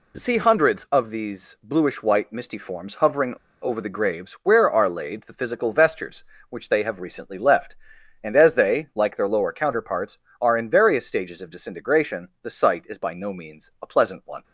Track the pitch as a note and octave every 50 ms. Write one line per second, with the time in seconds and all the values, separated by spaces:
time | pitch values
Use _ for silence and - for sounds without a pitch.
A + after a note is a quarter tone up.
0 | _ _ _ - - B3 A#3+ A3 - A#3 A3+ G3+ D3+ B2+ G#2 - - _ D3+ C#3
1 | A#2 A2 A2 A2 G#2+ G#2 G2+ F#2 - - - _ _ G#2+ C3+ D#3+ D#3 C#3 - -
2 | - G#2+ G#2 G#2 G#2 _ A2 A#2+ A#2+ - - G2+ - - F#2 F2 F2+ G2+ - -
3 | D#3 D3+ C3+ C#3+ C3+ B2+ - - _ _ _ _ - B2+ A#2 A2 F#2+ G#2 F#2 G2+
4 | G#2+ G2 E2+ E2+ F#2 - - _ _ F#3 G#3+ A#3 G#3+ E3 - A2 G#2 F#2 F2 E2+
5 | D2+ D2 G2 A2 _ - - - C3 A#2 A#2+ - B2+ A2+ G#2 D#3 D#3+ D#3 - -
6 | - - - - - - - - - _ - A2+ - - A2+ G#2+ G2+ A2 G#2+ F#2
7 | F2+ E2+ - - - - G2 F#2 A2 C#3+ C3 - - - - - - - - -
8 | - - - _ - G#2+ G#2+ C#3 D#3+ E3 - B2 G#2 G2 A2+ C#3+ D#3+ _ _ G#2+
9 | G#2+ G#2 - - G2+ G2+ G#2+ G#2+ G2 E2+ - - D#3 D3 A#2+ A#2 - - G2 F2
10 | G2 - - _ _ _ _ _ A#2+ A#2+ A#2 A#2 A#2 A2 D#3+ F#3+ A3 G#3+ D#3+ B2
11 | - - - A2 F#2 F2 F2 E2+ F#2 E2+ E2+ F2+ - A#2 F#2+ E2 - A#2+ C#3+ D#3+
12 | D3+ - G#2 F2+ F2 - _ _ _ A#2+ - - D3 G#2+ F2+ E2+ _ - G#2+ -
13 | - E2+ E2+ F2+ G2 G#2 F#2+ F2+ E2 D#2 D#2 D#2 - - _ _ - _ - D3
14 | A#2+ G#2 F#2 E2 _ - C#2+ C2+ _ _